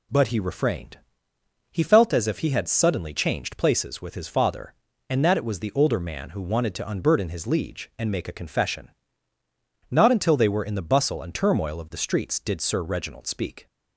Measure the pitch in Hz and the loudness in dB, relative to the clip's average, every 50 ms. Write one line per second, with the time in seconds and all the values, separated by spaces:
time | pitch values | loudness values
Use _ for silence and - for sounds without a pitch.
0 | _ _ 113 139 139 - 113 110 92 92 - - - 120 90 64 58 - - - | _ _ 2 2 2 4 2 -2 -2 -2 -4 0 -2 -2 -2 -2 -8 -16 -20 -20
1 | _ _ _ _ _ _ _ _ _ _ _ _ _ _ _ - 156 - 214 220 | _ _ _ _ _ _ _ _ _ _ _ _ _ _ _ -2 4 8 8 8
2 | 233 226 - 123 104 110 104 - - 156 135 110 87 - - - - 170 165 110 | 8 6 2 0 2 0 -4 -2 -2 0 0 0 -2 0 0 2 2 2 2 0
3 | 82 76 73 - - 170 110 71 64 - - - - 160 127 - - 69 - - | -6 -6 -6 -4 -2 -2 -2 -4 -6 -10 -6 0 2 2 2 0 -2 -6 -10 -10
4 | - 87 - 95 82 - - 131 123 98 71 57 50 - _ _ _ _ _ _ | -10 -8 -8 -8 -10 -4 0 0 0 2 0 -4 -14 -14 _ _ _ _ _ _
5 | _ _ 131 131 147 170 190 165 - 117 104 87 110 104 - 135 147 151 123 92 | _ _ 0 2 4 2 2 2 0 -4 -4 -4 -6 -4 2 4 4 4 4 0
6 | 87 85 78 69 73 78 82 101 92 87 104 120 123 107 87 - 101 95 104 95 | -2 -4 -6 -6 -10 -10 -8 -8 -4 -2 0 0 0 -2 -4 -4 -6 -6 -6 0
7 | 85 147 165 120 95 80 87 85 80 113 151 165 90 55 - - - _ _ - | 2 2 2 2 0 -4 -6 -8 -4 -2 -2 -2 -2 -4 -10 -16 -18 _ _ -4
8 | 117 110 98 90 - - - - 90 78 - - 101 - - - - - _ _ | -2 -2 -2 -2 -4 -6 -10 -10 -12 -4 -2 -2 -2 -2 -4 -10 -12 -20 _ _
9 | _ _ _ _ _ _ _ _ _ _ _ _ _ _ _ _ _ _ 123 143 | _ _ _ _ _ _ _ _ _ _ _ _ _ _ _ _ _ _ 2 4
10 | 190 247 254 208 - 170 156 123 117 104 101 107 98 104 104 101 85 80 127 143 | 6 6 4 4 4 2 4 4 4 2 2 0 -2 -2 -4 -4 0 2 2 2
11 | - - 90 76 67 87 - - - 208 175 104 80 76 76 82 82 80 - - | 2 0 -6 -6 -8 -8 -4 0 2 2 2 2 0 -2 -4 -6 -8 -10 -8 -8
12 | - - - 151 82 - - - _ - 98 82 - - - 98 85 87 95 90 | -4 -2 -2 -2 -2 -2 -8 -6 _ -4 -4 -2 -2 -2 -2 -2 -2 -2 -4 -4
13 | - 76 69 62 - - - - - - - - - _ _ _ _ _ _ | -4 -8 -12 -10 -10 -10 -6 -4 -6 -6 -6 -14 -20 _ _ _ _ _ _